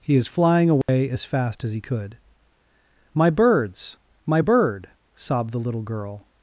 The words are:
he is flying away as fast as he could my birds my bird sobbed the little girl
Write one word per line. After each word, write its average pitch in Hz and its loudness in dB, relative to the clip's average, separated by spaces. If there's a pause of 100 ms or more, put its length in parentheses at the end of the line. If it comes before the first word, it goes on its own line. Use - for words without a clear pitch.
he 147 0
is 123 2
flying 170 2
away 131 2
as 120 -6
fast 123 -4
as 113 -4
he 110 -6
could 107 -8 (960)
my 165 4
birds 156 0 (280)
my 156 2
bird 151 0 (260)
sobbed 117 -4
the 120 -4
little 117 -6
girl 104 -10 (160)